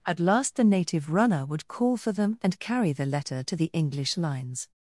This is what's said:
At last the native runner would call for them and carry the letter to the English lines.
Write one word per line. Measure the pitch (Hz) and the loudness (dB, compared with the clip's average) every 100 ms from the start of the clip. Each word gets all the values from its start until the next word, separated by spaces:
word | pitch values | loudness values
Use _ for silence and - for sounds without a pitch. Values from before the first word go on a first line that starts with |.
At | - 175 | -2 0
last | 175 220 269 | 4 4 2
the | - | 4
native | 220 190 170 165 147 | 4 4 2 -2 0
runner | 175 240 160 | 2 4 2
would | 135 151 - | -2 -6 -8
call | - 247 | -2 0
for | 240 226 | 0 -2
them | 202 208 226 | 0 0 0
and | 190 - | -2 -2
carry | - 247 190 | -4 0 0
the | 139 | 0
letter | 139 143 - 131 | -2 -2 -4 -6
to | 131 | -6
the | 165 160 | -2 -2
English | 170 151 139 135 - | 0 -2 -2 -4 -2
lines. | 160 135 127 127 - _ _ | -4 -4 -8 -10 -14 _ _